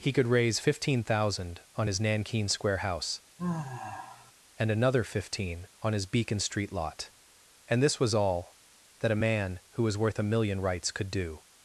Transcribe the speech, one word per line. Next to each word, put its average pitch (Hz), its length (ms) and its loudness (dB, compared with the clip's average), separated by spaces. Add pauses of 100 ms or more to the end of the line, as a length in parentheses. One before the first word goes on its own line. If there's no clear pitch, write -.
He 139 120 0
could 131 120 4
raise 117 340 4
fifteen 135 440 2
thousand 98 580 0 (140)
on 110 120 0
his 98 140 0
Nankeen 107 500 0
Square 98 280 0
house, 87 440 -4 (1400)
and 110 100 2
another 117 360 2
fifteen 92 640 -6 (120)
on 110 120 0
his 98 120 -2
Beacon 113 320 0
Street 101 320 -4
lot, 82 420 -6 (540)
and 120 160 2
this 156 160 2
was 117 160 2
all 95 440 0 (420)
that 113 120 0
a 107 120 2
man 101 380 0 (140)
who 120 100 0
was 107 120 2
worth 110 220 0
a 107 60 -2
million 104 360 0
rights 90 300 -2
could 98 220 -6
do! 87 300 -4 (240)